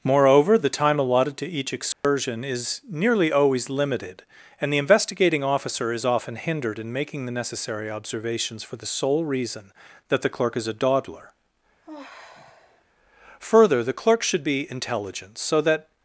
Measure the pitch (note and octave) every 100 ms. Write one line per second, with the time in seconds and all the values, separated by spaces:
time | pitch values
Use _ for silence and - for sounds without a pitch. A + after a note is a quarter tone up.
0 | C3+ C#3 C3+ C#3+ D#3 A3 C#3 - D3 D3
1 | C3 B2+ C3+ C#3 D3+ D#3+ C3 B2+ - -
2 | C#3+ C#3 C3 A#2 C3+ B2 A#2 - C#4 D3+
3 | A3 A3 D#3+ C#3+ C#3+ C3 - C3+ C#3+ A#2+
4 | F#2 F#2 _ - - _ C#3+ C#3+ C#3+ G#3+
5 | - F#3 F3+ D3+ C#3 C#3 C3 - A#2+ A#2
6 | B2 A#2+ - A2+ - D#3+ A#2+ G#2+ A2 B2+
7 | D3 D3 B2 B2 A2+ A#2 - G#2+ G#2+ G#2+
8 | G#2+ A#2 A2+ A#2 - A2 - A#2 - -
9 | C3+ D3 D#3+ C3 A#2 A2 G2 _ - -
10 | _ C3+ C3+ - A#2+ B2 A2 G#2+ C3 C3+
11 | - E2 - _ _ _ _ _ - D4+
12 | C4+ - - - - - _ _ _ _
13 | _ _ - - - A3+ G#3+ B2+ A#2 -
14 | A3+ A3+ - F3+ D3 C#3 C#3+ B2+ A#2+ A#2
15 | G2+ F#2 F#2+ A2+ - D#3 D#3 D#3 _ _